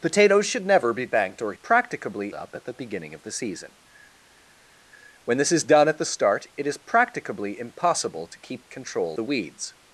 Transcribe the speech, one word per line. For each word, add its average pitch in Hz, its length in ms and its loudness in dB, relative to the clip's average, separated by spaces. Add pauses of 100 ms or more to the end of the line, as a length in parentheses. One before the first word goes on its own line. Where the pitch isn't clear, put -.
Potatoes 202 460 4
should 214 180 -4
never 180 280 4
be 123 120 -4
banked 101 380 0
or 104 100 -4
practicably 104 840 -2
up - 240 -12
at - 80 -14
the 123 80 -10
beginning 101 400 -10
of 78 100 -18
the 107 80 -12
season; 92 460 -8 (1500)
when 120 140 0
this 143 120 0
is 160 140 2
done 151 240 6
at 156 80 -2
the 165 80 -4
start, 110 420 0 (120)
it 147 80 -6
is 143 100 -4
practicably 113 840 -2
impossible 117 680 -4
to - 120 -20
keep - 300 -14
control 98 500 -6
the 113 100 -4
weeds. 113 520 -6 (200)